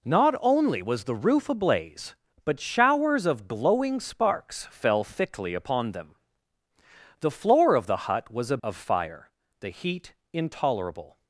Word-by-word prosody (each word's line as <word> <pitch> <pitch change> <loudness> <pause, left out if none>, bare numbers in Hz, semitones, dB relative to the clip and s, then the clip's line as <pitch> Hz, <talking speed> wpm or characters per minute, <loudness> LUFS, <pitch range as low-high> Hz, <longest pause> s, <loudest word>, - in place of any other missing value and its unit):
Not 305 +1 +5
only 270 +1 +3
was 120 -2 -3
the 120 - -4
roof 265 - +2
ablaze, 185 - -1 0.3
but 150 -3 -2
showers 280 - +3
of 120 - -1
glowing 225 - +1
sparks - - -2
fell 105 0 +1
thickly 105 - -5
upon 120 +5 -3
them. 85 -6 -13 1.0
The 155 - 0
floor 270 - +5
of - - +1
the - - 0
hut - - -4
was 120 +1 -5
a 140 - 0
of 105 -5 -6
fire, - - -4 0.3
the - - -8
heat 180 0 -7 0.2
intolerable. 135 - -4
155 Hz, 145 wpm, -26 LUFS, -, 1.0 s, Not